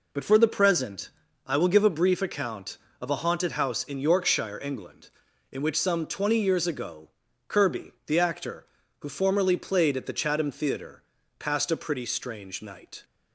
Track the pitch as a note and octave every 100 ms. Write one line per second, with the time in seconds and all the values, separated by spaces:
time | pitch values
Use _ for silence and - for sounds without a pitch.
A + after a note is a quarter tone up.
0 | _ C3+ - G#3+ A3 - G3+ E3 A#2+ F#2+
1 | - _ _ _ - C#3+ F3+ G3 G3+ D3+
2 | F#3 F3+ F#3+ - B2 G#2 F#2+ - _ _
3 | B2+ C#3+ E3 E3+ F3 C3 C#3 - - C#3
4 | C#3+ F3 E3 - A2 G#2 C#3+ B2 E2+ -
5 | - _ _ _ _ C3+ D3 D3+ F#3 E3+
6 | D#3 - G#3 A3+ G3 F#3 E3 C3+ G2 D#2
7 | - _ _ _ _ G3+ F#3+ A#2+ - _
8 | - D#3 F3 - B2+ E2 _ _ _ _
9 | D3 - F#3+ G3+ F#3 F3 - F#3+ D#3 C3
10 | B2+ - D3+ D3+ D3 - D3 A2 F2 C#3
11 | _ _ _ _ D3+ D3 - E3 - C3+
12 | A#2 - B2+ A2 F#2+ - G#2 F#2 - -
13 | _ _ _